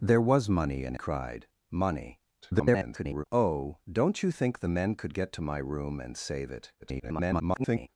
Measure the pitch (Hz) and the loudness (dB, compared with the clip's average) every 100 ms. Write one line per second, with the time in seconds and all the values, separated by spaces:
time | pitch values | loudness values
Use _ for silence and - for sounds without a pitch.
0 | 101 117 117 139 104 90 76 67 65 64 | 6 4 6 4 4 2 2 -2 -4 -6
1 | - 71 62 58 - _ _ 90 95 73 | -4 -4 -4 -10 -14 _ _ 0 0 0
2 | 58 - _ _ - 92 - 120 60 - | -8 -18 _ _ 0 2 4 2 0 -2
3 | 69 71 73 120 104 73 69 76 - 90 | 0 0 0 2 2 0 -4 -8 -4 2
4 | 156 208 185 - 123 120 90 87 95 110 | 2 2 -2 0 -2 0 -2 0 0 -2
5 | 85 95 92 - 76 73 67 73 71 71 | -4 -4 -4 -4 -4 -4 -4 -4 -4 -6
6 | 62 58 - 69 65 62 - _ - 67 | -8 -10 -6 -6 -6 -10 -14 _ -8 -8
7 | - 78 87 87 85 92 131 117 64 | -4 -2 2 2 2 0 0 0 -2